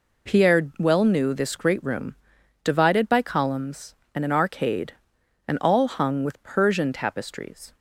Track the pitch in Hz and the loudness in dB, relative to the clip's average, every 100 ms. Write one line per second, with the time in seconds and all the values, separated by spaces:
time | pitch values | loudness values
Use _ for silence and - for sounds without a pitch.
0 | _ _ - 202 190 170 147 - 160 170 | _ _ 0 4 6 4 2 -2 2 4
1 | 220 170 135 131 135 - 165 180 143 110 | 4 2 0 -2 -6 -2 -2 -2 -4 -6
2 | - - _ _ _ _ - 151 160 202 | -8 -14 _ _ _ _ -2 4 4 4
3 | 220 240 247 156 135 135 135 143 - _ | 2 0 0 -2 0 -2 -8 -12 -18 _
4 | _ 147 147 147 185 - 131 104 - _ | _ -6 0 0 0 -2 -4 -2 -6 _
5 | _ _ _ _ - - 165 214 269 - | _ _ _ _ -8 -2 0 0 0 -2
6 | 139 139 139 - - - 202 180 143 131 | -2 -2 -4 -8 -6 0 0 0 -4 -4
7 | 110 - - - 50 - - _ | -6 -6 -12 -14 -16 -18 -20 _